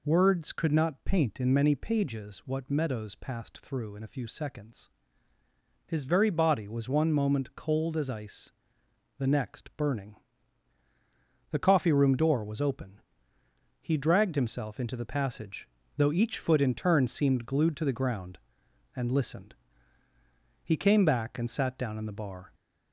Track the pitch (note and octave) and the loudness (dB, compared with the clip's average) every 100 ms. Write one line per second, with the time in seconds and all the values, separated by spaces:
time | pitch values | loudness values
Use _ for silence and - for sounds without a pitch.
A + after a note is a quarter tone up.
0 | D3 E3+ F#3+ F#3 D3+ - D#3+ D3 D#3+ C#3+ | 2 4 4 2 -4 -2 2 2 2 -2
1 | - G3 B2 - B2+ C#3 D3 C#3+ - A3+ | 2 4 2 0 2 4 4 2 0 -2
2 | E3 A2 G#2 - - C3 C3+ C#3+ D#3+ A#2+ | -2 -4 -10 -14 -8 -8 -2 -2 0 -2
3 | G#2+ - - A#2+ A2 - - C3 A2 G#2 | -6 -10 -8 -8 -10 -18 -8 -6 -6 -10
4 | A2 - A#2 - C#3+ - G#2+ A2 - _ | -10 -8 -8 -6 -8 -10 -18 -20 -20 _
5 | _ _ _ _ _ _ _ _ _ D#3+ | _ _ _ _ _ _ _ _ _ -6
6 | C3 F3 G#3+ D#3+ D#3+ B2+ G2+ A#2 A2+ D3 | 0 2 2 2 2 0 -2 -8 -2 0
7 | D#3+ D3 C#3 C#3 C3 - - D#3 E3 D#3 | 2 2 2 2 -2 -8 -2 0 0 -2
8 | C3 A2 G#2+ - - _ _ _ _ _ | -4 -6 -10 -14 -16 _ _ _ _ _
9 | _ _ C3+ C#3+ A#2 - - - D3 A#2 | _ _ 0 0 -2 -10 -18 -4 -2 -2
10 | G2+ G2+ _ _ _ _ _ _ _ _ | -8 -20 _ _ _ _ _ _ _ _
11 | _ _ _ _ _ D3+ - G3 F3 C#3+ | _ _ _ _ _ 0 4 4 4 4
12 | C#3 C3 D#3+ B2+ G#2 G#2+ C#3+ C3+ F#2+ G2 | 4 4 2 0 -2 -2 -4 -4 -14 -18
13 | _ _ _ _ _ _ _ _ - D3+ | _ _ _ _ _ _ _ _ -4 -2
14 | C#3+ F#3 G#3+ D3+ A#2+ - A2 G#2 A#2+ A#2 | 2 2 2 0 0 -2 -8 -6 -6 -4
15 | A#2 C#3+ C3+ - G2+ - - _ _ - | -4 -2 -2 -4 -12 -14 -18 _ _ 0
16 | D3 E3+ A3 - - D#3 C3 B2 F#3 D#3+ | 2 4 0 -2 2 4 4 2 2 4
17 | B2+ - C#3 C3 A#2 C3+ D#3+ D3+ D3 B2 | 2 2 2 2 0 0 0 0 -4 0
18 | C3 G#2 F2+ F#2 _ _ _ _ _ - | -2 -2 -8 -14 _ _ _ _ _ -4
19 | A#2+ C3+ B2 G2 F#2+ - _ _ _ _ | 0 0 -2 -8 -16 -20 _ _ _ _
20 | _ _ _ _ _ _ - D#3+ G3 G#3+ | _ _ _ _ _ _ -4 0 4 4
21 | E3+ B2 A2+ - A#2+ - C3 - A#2 G#2+ | 4 2 -2 -6 -4 -2 -2 -2 -6 -4
22 | G#2+ G2+ G#2 F#2 F#2 _ _ _ _ | -6 -6 -8 -10 -14 _ _ _ _